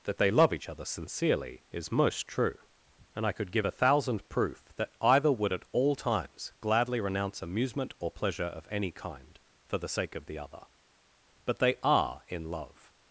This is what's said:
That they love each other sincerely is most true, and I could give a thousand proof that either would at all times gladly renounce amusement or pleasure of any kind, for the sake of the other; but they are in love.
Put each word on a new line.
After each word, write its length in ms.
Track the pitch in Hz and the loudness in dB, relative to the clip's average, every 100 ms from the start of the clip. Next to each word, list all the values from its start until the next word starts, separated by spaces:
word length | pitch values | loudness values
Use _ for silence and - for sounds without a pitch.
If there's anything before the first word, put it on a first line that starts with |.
That 140 | - 98 | -6 2
they 140 | 101 | 4
love 220 | 117 165 | 6 4
each 140 | 80 - | 2 -6
other 160 | 78 | -10
sincerely 760 | 76 - 80 - 165 90 65 64 _ | -8 -8 -8 -2 0 0 -2 -12 _
is 200 | 87 82 | -8 -2
most 360 | 123 143 - - | 2 2 0 -6
true, 300 | - 107 - _ _ _ _ - | 0 -2 -2 _ _ _ _ -12
and 100 | - | -4
I 60 | 110 | -4
could 200 | - 98 | -2 -2
give 160 | 107 98 | 0 -2
a 60 | |
thousand 560 | - 127 147 127 107 - | 2 4 4 2 -4 -2
proof 340 | - 95 - _ - | 0 0 -2 _ -6
that 160 | 110 _ | -6 _
either 300 | 117 135 147 | 6 6 4
would 220 | 117 101 | 2 0
at 120 | 92 - | 0 -2
all 240 | 120 139 139 | 0 2 0
times 560 | 123 104 73 - - _ | 0 0 -2 -12 -18 _
gladly 400 | 107 110 123 123 | 2 2 2 0
renounce 420 | 98 95 98 - | 0 0 -2 -4
amusement 520 | 87 98 127 139 131 - | -4 -2 -2 -2 -6 -4
or 120 | 85 | -6
pleasure 340 | - 101 90 | -2 -4 -2
of 240 | 87 80 - | -4 -6 -6
any 220 | 104 95 | -4 -4
kind, 480 | - 90 67 67 - _ _ _ | -4 -10 -10 -18 -20 _ _ _
for 120 | 98 | -4
the 100 | 82 | -2
sake 260 | - 90 | -4 -4
of 120 | 87 76 | -6 -8
the 120 | 78 | -10
other; 280 | 71 - - _ _ _ _ _ _ _ | -10 -14 -20 _ _ _ _ _ _ _
but 140 | - 120 | -6 0
they 180 | 127 127 | 0 2
are 400 | 135 139 65 64 - | 4 4 2 -6 -8
in 220 | 87 80 | -8 -6
love. 420 | 82 71 - - _ _ | -6 -8 -16 -20 _ _